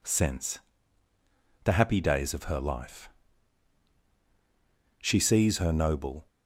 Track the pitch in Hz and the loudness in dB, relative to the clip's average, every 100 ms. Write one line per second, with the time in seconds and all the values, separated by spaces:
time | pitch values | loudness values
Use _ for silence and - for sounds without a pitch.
0 | - - 76 65 - - _ _ _ _ | -4 -2 0 -2 -10 -12 _ _ _ _
1 | _ _ _ _ _ _ - 95 113 101 | _ _ _ _ _ _ 0 2 4 2
2 | 82 69 71 71 - 76 71 65 64 - | 2 0 -2 -8 -6 -4 -4 -6 -10 -18
3 | - _ _ _ _ _ _ _ _ _ | -20 _ _ _ _ _ _ _ _ _
4 | _ _ _ _ _ _ _ _ _ _ | _ _ _ _ _ _ _ _ _ _
5 | - 101 - 110 110 98 82 80 80 76 | 0 0 4 4 4 2 0 2 2 0
6 | 71 73 - _ | -4 -10 -18 _